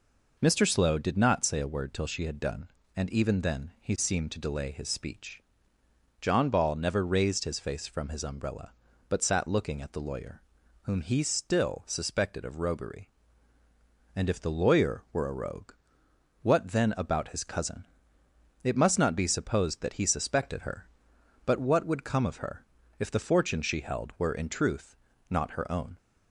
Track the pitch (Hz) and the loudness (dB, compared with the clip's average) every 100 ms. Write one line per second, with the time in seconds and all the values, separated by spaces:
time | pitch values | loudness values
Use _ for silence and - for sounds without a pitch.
0 | _ _ _ _ 151 - 208 - 85 78 | _ _ _ _ 2 4 2 4 4 4
1 | 87 85 120 101 - 78 71 73 69 - | 0 2 4 4 0 -2 -2 -4 -6 -6
2 | 78 - 80 73 71 55 - _ _ - | -6 -4 -6 -2 -4 -4 -14 _ _ -4
3 | 90 113 110 98 85 69 78 - - 101 | 0 2 2 2 2 -2 -6 -12 -4 -2
4 | - 90 78 82 76 73 67 69 67 - | 0 0 -2 -4 -4 -2 -4 -6 -6 -6
5 | 73 - - - _ _ _ _ _ _ | -6 -10 -16 -18 _ _ _ _ _ _
6 | _ _ - 101 143 101 78 76 85 98 | _ _ 2 4 4 4 4 2 0 0
7 | 90 95 98 92 - 73 - 71 - - | 2 4 4 2 -4 -6 -4 -6 -6 -6
8 | 71 73 76 69 69 62 - _ _ _ | -6 -6 -6 -6 -8 -8 -14 _ _ _
9 | _ 95 - 92 - 104 - 73 71 76 | _ -2 2 2 2 0 0 -8 -6 -8
10 | 73 67 - - _ _ _ _ - 95 | -6 -6 -8 -16 _ _ _ _ -2 -2
11 | 80 131 151 - - 175 95 - - - | 0 0 0 -4 0 2 2 -2 -8 -6
12 | - - 98 - 62 76 85 82 58 - | -4 -2 -2 -4 -10 -2 -2 -2 -6 -12
13 | 101 _ _ _ _ _ _ _ _ _ | -18 _ _ _ _ _ _ _ _ _
14 | _ - 92 87 85 80 98 170 80 - | _ -2 0 0 -2 2 4 6 4 0
15 | _ 85 69 67 50 50 - _ _ _ | _ -4 -2 -4 -6 -8 -14 _ _ _
16 | _ _ _ _ 107 156 95 113 113 98 | _ _ _ _ 2 2 4 2 2 0
17 | 85 78 - - - - 82 - - _ | -2 -2 -2 -8 -6 -4 -4 -8 -18 _
18 | _ _ _ _ _ _ 127 120 175 - | _ _ _ _ _ _ 0 4 4 6
19 | 131 85 87 - - 110 85 - - - | 2 2 0 0 0 0 2 -2 -6 -2
20 | 95 - - 139 - - - - - _ | -2 0 0 0 0 -8 -8 -10 -14 _
21 | _ _ _ _ - 123 131 165 170 151 | _ _ _ _ 0 2 4 2 2 -4
22 | - 131 110 - - - _ _ _ _ | 0 0 0 -2 -8 -8 _ _ _ _
23 | 107 110 - 175 175 85 - 80 - 62 | -2 -2 2 2 2 -2 -2 -4 -4 -6
24 | 60 - 85 - 82 - 139 69 - _ | -6 -2 -2 0 -6 0 0 0 -10 _
25 | _ _ _ 87 76 - - 87 76 92 | _ _ _ -2 0 -4 -4 -4 -4 -12
26 | _ _ _ | _ _ _